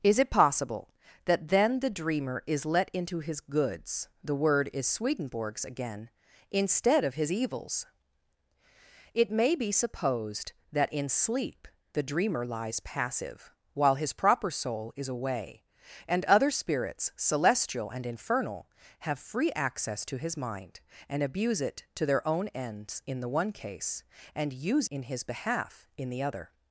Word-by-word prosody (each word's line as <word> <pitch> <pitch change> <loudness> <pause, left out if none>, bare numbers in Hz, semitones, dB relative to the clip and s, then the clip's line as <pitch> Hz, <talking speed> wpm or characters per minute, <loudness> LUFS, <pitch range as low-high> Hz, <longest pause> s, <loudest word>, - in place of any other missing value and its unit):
Is 205 +1 +7
it 270 0 +5
possible - - +4 0.3
that 170 -3 +2
then 215 +7 +5
the 265 +1 +1
dreamer 155 - -2
is 150 -1 -1
let 175 +4 +3
into 175 -1 -3
his 160 -1 -5
goods 140 - -2 0.2
(the 145 - -1
word 145 -1 +4
is 135 -2 -1
Swedenborg's 130 - -1
again) 120 -4 -8 0.4
instead 200 - +4
of 135 - 0
his 155 +2 -1
evils? 250 - -2 1.3
It 235 -2 +4
may 230 +7 +4
be 240 -11 -1
supposed 130 - 0 0.2
that 145 -1 +2
in 145 -1 -2
sleep 235 - +1 0.3
the 150 - +1
dreamer 150 - -1
lies 115 -1 -3
passive, - - -4 0.2
while 140 -1 +6
his 145 +1 -1
proper 200 0 +4
soul 115 -7 -4
is 140 -1 -5
away, 125 -4 -4 0.5
and 180 +1 +1
other 240 +8 +8
spirits, 285 - -1
celestial 245 - +3
and 125 0 -6
infernal, 225 - -2 0.3
have - - -3
free 330 - 0
access 120 -6 -2
to 135 - -5
his 165 +4 -4
mind, 105 - -7 0.3
and 140 +1 -2
abuse 205 - 0
it - - -4
to 155 - -1
their 140 +2 +2
own 165 +6 +1
ends 105 - -8
in 135 -2 -5
the 125 -1 -5
one 165 +10 +1
case, 105 - -5 0.3
and 150 0 -2
use 195 - +1
in 140 -2 -6
his 125 -1 -5
behalf - - -4
in 130 -2 -6
the 125 +2 -4
other. 100 - -5
145 Hz, 155 wpm, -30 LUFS, 125-195 Hz, 1.3 s, other